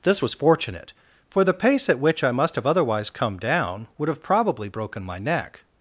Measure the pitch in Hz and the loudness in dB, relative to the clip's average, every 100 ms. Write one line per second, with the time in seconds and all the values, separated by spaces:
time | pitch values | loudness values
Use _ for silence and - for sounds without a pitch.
0 | 180 202 120 - 147 160 - 90 - _ | 2 2 0 2 4 4 0 -10 -14 _
1 | _ _ _ 190 190 185 233 277 - 131 | _ _ _ 2 2 2 2 2 2 2
2 | 147 160 135 123 160 - 117 175 131 107 | 2 2 0 2 0 0 0 2 2 0
3 | 107 - 120 95 110 170 98 95 113 - | -4 -4 -4 -2 -2 -2 -2 -8 -14 -6
4 | 156 156 - 202 214 117 104 110 107 107 | -6 -6 0 0 2 -4 -8 -8 -8 -8
5 | 92 90 117 165 92 - _ _ | -10 -8 -4 -4 -4 -18 _ _